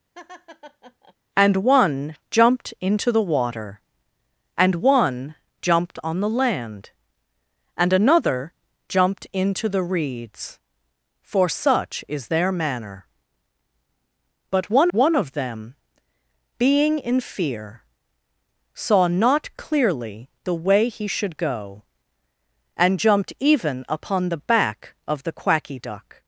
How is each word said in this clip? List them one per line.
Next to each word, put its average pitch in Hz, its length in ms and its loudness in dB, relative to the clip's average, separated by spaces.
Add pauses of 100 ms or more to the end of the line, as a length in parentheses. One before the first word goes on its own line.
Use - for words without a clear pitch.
(1300)
And 196 220 4
one 175 600 2 (140)
jumped 233 480 2
into 202 320 0
the 220 120 2
water, 120 580 -2 (760)
and 185 200 2
one 165 580 0 (280)
jumped 175 400 0
on 165 180 -4
the 208 80 -2
land, 151 600 -4 (840)
and 175 160 2
another 185 640 2 (340)
jumped 190 460 0
into 190 340 -2
the 190 140 0
reeds; 147 760 -6 (640)
for 185 260 2
such - 580 -2
is 139 200 -8
their 175 260 0
manner. 120 540 -6 (1400)
But 190 200 0
one 294 240 4
one 277 220 2
of 151 200 -2
them, 120 420 -6 (840)
being 285 400 2
in 254 220 0
fear, 117 640 -6 (920)
saw 185 320 4
not 220 500 2
clearly 127 760 -2 (160)
the 180 100 -2
way 196 340 2
he 208 160 -8
should 196 320 -6
go, 107 460 -6 (920)
and 185 220 2
jumped 202 420 0
even 165 480 0
upon 180 420 -2
the 165 120 -6
back 175 540 -2 (120)
of 147 140 -4
the 165 120 -6
Quacky 151 440 -2
Duck. 113 500 -12